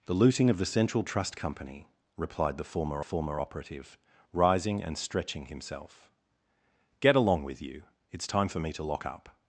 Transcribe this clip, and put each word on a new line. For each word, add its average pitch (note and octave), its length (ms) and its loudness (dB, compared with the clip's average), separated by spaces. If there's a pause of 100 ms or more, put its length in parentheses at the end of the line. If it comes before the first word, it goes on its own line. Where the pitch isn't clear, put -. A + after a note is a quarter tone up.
"The F#2 80 -2
looting B2 360 6
of G#2 80 2
the F#2 80 -2
Central A2 380 0
Trust - 320 -4
Company," C#2+ 520 -10 (300)
replied D#2 400 -2
the - 60 -8
former D2 400 -4
former D2+ 400 -4
operative, C#2+ 580 -10 (360)
rising F#2 500 4
and E2 140 -6
stretching D#2+ 500 -4
himself. C#2+ 640 -14 (920)
"Get C3+ 160 6
along F#2+ 260 6
with C#2 180 -8
you. C#2+ 220 -12 (280)
It's - 160 -10
time G2+ 220 2
for F2+ 100 -4
me D#2+ 140 -2
to D#2+ 100 -8
lock D#2 220 -4
up." - 320 -12 (120)